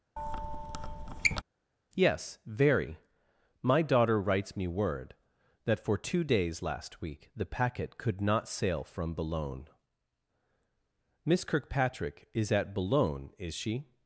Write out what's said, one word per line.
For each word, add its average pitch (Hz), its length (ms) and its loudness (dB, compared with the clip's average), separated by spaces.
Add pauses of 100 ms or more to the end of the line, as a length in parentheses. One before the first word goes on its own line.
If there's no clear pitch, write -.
(1900)
"Yes, 156 520 2
very. 110 520 2 (640)
My 135 220 4
daughter 117 380 4
writes 98 360 0
me 95 100 -2
word, 85 480 -2 (500)
that 110 160 2
for 104 180 2
two - 260 0
days 92 380 2
last 76 400 -6
week 76 340 -10
the 101 100 -2
packet - 520 -4
could 98 240 -2
not 104 260 2
sail 85 340 -2
from 82 320 -4
Boulogne." 78 540 -4 (1600)
"Miss 170 180 2
Kirkpatrick - 880 -2
is 107 180 0
at 101 220 2
Boulogne, 92 640 0
is 85 180 -8
she?" 117 380 -6 (140)